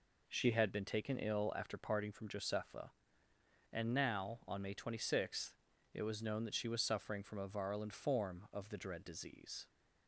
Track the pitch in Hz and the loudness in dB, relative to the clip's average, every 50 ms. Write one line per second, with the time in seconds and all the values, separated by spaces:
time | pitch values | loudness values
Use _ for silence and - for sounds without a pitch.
0 | _ _ _ _ _ _ - - - 123 110 113 110 101 90 104 98 - - 110 | _ _ _ _ _ _ -2 4 4 6 8 8 4 4 4 0 0 2 0 0
1 | - - - - - 107 107 104 104 104 - - 104 - - 98 - - 110 104 | 0 0 -2 0 2 2 2 2 2 2 0 -2 -4 -4 -6 -6 -2 0 2 2
2 | 104 107 104 - 110 104 - 101 - - - 95 - - - - 82 80 _ _ | 2 0 -4 -6 -8 -6 -4 -4 -2 0 0 0 0 -2 -8 -10 -10 -10 _ _
3 | _ _ _ _ _ _ _ _ _ _ _ _ _ _ - 113 113 113 120 139 | _ _ _ _ _ _ _ _ _ _ _ _ _ _ -2 0 2 4 4 4
4 | 139 123 107 98 95 101 117 - - - 98 101 98 98 101 - - 117 113 110 | 4 4 2 2 0 -2 -4 -6 -4 -4 -2 -2 -2 -2 -4 -4 -4 -4 -2 -2
5 | - - 151 120 95 - - - - - - _ _ _ _ _ _ _ - - | 0 4 4 4 4 2 -2 -6 -6 -6 -10 _ _ _ _ _ _ _ -4 -2
6 | 104 110 107 104 113 110 107 110 113 107 - - - 117 117 113 - - 110 101 | 0 0 0 0 0 0 0 2 0 0 -2 -2 0 0 0 0 2 2 0 0
7 | - - 107 101 101 - 110 101 98 95 101 104 95 98 104 104 107 104 - - | 0 -2 -4 -4 -4 -4 -4 -4 -4 -2 0 0 0 0 0 0 -2 -4 -6 -2
8 | - 151 135 120 104 92 90 90 101 - - 104 95 - 107 95 - 98 87 85 | 2 2 4 4 4 2 -2 -6 -10 -6 -6 -6 -4 -4 -6 -4 -4 -4 -4 -4
9 | - - 82 80 - 82 - - 50 - - - - _ _ _ _ _ _ _ | -6 -8 -8 -8 -8 -8 -10 -12 -12 -10 -10 -10 -10 _ _ _ _ _ _ _
10 | _ | _